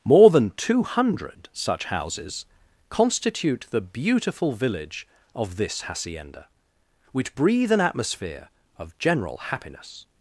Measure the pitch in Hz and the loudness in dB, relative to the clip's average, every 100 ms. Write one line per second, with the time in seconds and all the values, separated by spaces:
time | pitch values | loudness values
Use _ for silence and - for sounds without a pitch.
0 | - 156 220 160 107 - - 247 - - | 8 10 10 10 2 -2 0 0 0 0
1 | 247 160 71 - - - - 87 - 87 | 0 -2 -6 -16 -20 -8 -4 -4 -4 -6
2 | 76 - 78 - - _ _ _ _ - | -6 -8 -10 -14 -16 _ _ _ _ 0
3 | 240 - 226 - 165 123 - 117 92 117 | 0 2 -4 -2 -2 -2 -4 -6 -4 -6
4 | 175 247 - - 160 110 131 90 78 - | -2 0 -2 -2 -4 -2 -4 -4 -8 -14
5 | - _ _ - 104 90 98 - - 85 | -16 _ _ -6 -6 -4 -4 -4 -8 -8
6 | 87 80 71 69 - _ _ _ _ _ | -8 -10 -14 -18 -20 _ _ _ _ _
7 | _ 131 123 - 165 247 240 214 175 - | _ -4 -4 0 2 2 2 2 2 -2
8 | 110 - 90 69 71 _ _ - 82 - | -6 -6 -8 -10 -16 _ _ -16 -16 -2
9 | 160 165 85 62 - 131 - 67 - - | 0 0 -2 -8 -8 -8 -10 -18 -20 -20
10 | - _ | -20 _